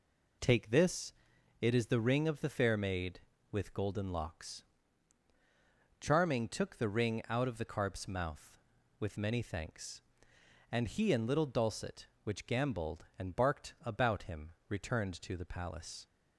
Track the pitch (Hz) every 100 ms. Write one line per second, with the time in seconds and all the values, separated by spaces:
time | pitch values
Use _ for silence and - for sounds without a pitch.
0 | _ _ _ _ - 120 107 127 180 -
1 | - _ _ _ _ _ 113 123 110 123
2 | 113 139 156 147 147 - 120 107 98 92
3 | 90 - - _ _ 104 - - 98 95
4 | 98 85 80 - - - _ _ _ _
5 | _ _ _ _ _ _ _ _ _ _
6 | - 151 175 127 113 - 196 - 110 104
7 | 117 113 - 117 127 113 113 - 98 -
8 | - 92 85 76 - - _ _ _ _
9 | 104 - 104 120 110 87 80 - - -
10 | _ _ - - - - _ 117 117 -
11 | 220 127 113 147 151 120 113 - - -
12 | - _ - 101 - 120 143 92 80 82
13 | - - 95 87 131 - - - 120 104
14 | 120 101 - 80 78 - _ 101 - 120
15 | 98 87 - 90 90 90 87 80 - -
16 | - _ _